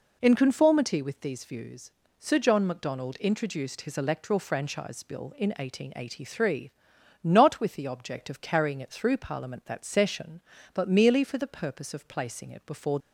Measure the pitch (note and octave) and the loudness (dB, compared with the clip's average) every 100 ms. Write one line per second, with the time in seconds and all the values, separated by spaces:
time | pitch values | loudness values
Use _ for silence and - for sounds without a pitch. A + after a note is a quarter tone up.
0 | _ _ B3 A#3+ C4+ - D#4 D#4 C4 D#3+ | _ _ 4 6 4 6 6 6 2 -2
1 | C3+ - D3 B2+ - B2 A#2 B2 - _ | -4 -6 -8 -10 -10 -12 -10 -16 -20 _
2 | _ _ - D4+ B3 G#3 F#3+ E3+ D3 C3 | _ _ 0 2 4 4 2 -2 -6 -6
3 | B2+ - G3 G#3+ G#3+ D#3+ C3+ - - D3+ | -8 -4 -2 -2 -4 -4 -6 -8 -8 -4
4 | C#3 D#3+ - G3+ - C#3 C#3+ - - A#2+ | -2 -2 -2 -2 0 -4 -4 -8 -10 -14
5 | - D3 C3+ - G3+ - C3 - C3+ - | -12 -12 -12 -4 -4 -4 -8 -10 -12 -10
6 | B2 - C3+ - A3 C3+ C3 _ _ _ | -12 -12 -14 -2 0 0 -8 _ _ _
7 | _ _ E3 F#3+ D4+ - G#3 - C#3 B2 | _ _ 4 8 6 4 -6 -6 -8 -10
8 | - B2 - C#3 - E3 D3+ C3+ C3 - | -10 -10 -10 -12 0 2 2 -4 -12 -4
9 | A#3 C4+ - C#3 B2+ B2 - A#2 - G3+ | -2 -2 -4 -8 -8 -12 -10 -10 0 2
10 | G3+ - E3 E3 _ - - - F#3 F#3+ | 2 0 -12 -18 _ -20 -8 -4 2 6
11 | A3+ C4 C4+ B3+ C4+ - D#3 - D3 C#3+ | 6 6 0 -4 -6 -6 -8 -8 -12 -12
12 | _ - B2 - C3 - - D3+ D3 C#3+ | _ -8 -6 -10 -14 -16 -14 -8 -4 -4
13 | _ | _